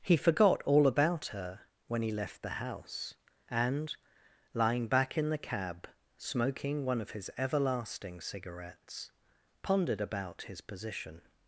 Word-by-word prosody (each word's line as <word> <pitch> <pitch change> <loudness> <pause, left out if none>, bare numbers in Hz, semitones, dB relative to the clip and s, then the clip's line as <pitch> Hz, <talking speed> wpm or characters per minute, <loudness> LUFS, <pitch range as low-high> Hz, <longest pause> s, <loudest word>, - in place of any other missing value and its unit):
He 175 -3 +6
forgot 180 +6 +6
all 145 0 +7
about 150 +4 +3
her 95 -1 -7 0.3
when 115 0 -1
he 110 -1 0
left 105 -7 -5
the - - -4
house, - - -6 0.4
and, 135 +6 0 0.6
lying 115 +1 +2
back 130 +5 +3
in 155 -1 +2
the 155 -1 0
cab 90 - -5 0.3
smoking 135 +3 -1
one 125 -2 +1
of - - -8
his 100 -3 -7
everlasting 130 -9 -1
cigarettes, 90 -1 -9 0.5
pondered 185 - +2
about 100 -4 -4
his - - -10
position. 95 -5 -8
120 Hz, 135 wpm, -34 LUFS, 100-145 Hz, 0.6 s, all